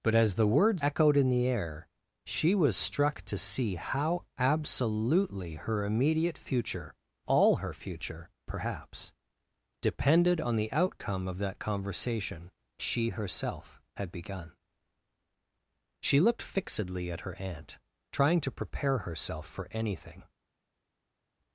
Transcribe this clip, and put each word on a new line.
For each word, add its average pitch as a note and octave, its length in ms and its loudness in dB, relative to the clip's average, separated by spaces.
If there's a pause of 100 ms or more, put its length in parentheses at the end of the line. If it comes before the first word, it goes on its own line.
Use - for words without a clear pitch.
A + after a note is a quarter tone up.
But A2 120 2
as A2 200 4
the A2 120 4
words F3 360 4
echoed D3 360 4
in C3 140 4
the B2 160 2
air, E2+ 420 -2 (380)
she - 280 2
was D3+ 220 4
struck - 460 0
to - 160 -2
see G#2 380 0
how D#3 500 -2 (120)
absolutely B2 1160 0
her G#2 320 -2
immediate D#3 500 0
future, F#2+ 580 -4 (320)
all F3 300 4
her F2 160 -4
future, E2+ 560 -8 (180)
perhaps, F2+ 680 -6 (680)
depended E3+ 600 2
on A#2+ 160 0
the A2 160 0
outcome G2+ 560 -2
of F2+ 100 -4
that G2 200 -2
conversation G2 920 -2 (280)
she A2+ 320 0
herself G#2 680 -4 (160)
had G2 160 -4
begun. F2 400 -8 (1500)
She - 200 2
looked - 220 2
fixedly F2+ 680 -4
at E2+ 120 -6
her F#2 160 -8
aunt, E2+ 400 -8 (340)
trying D#3 300 4
to - 100 -4
prepare - 460 -2
herself E2 480 -4
for - 260 -8
anything. F#2+ 520 -4 (1300)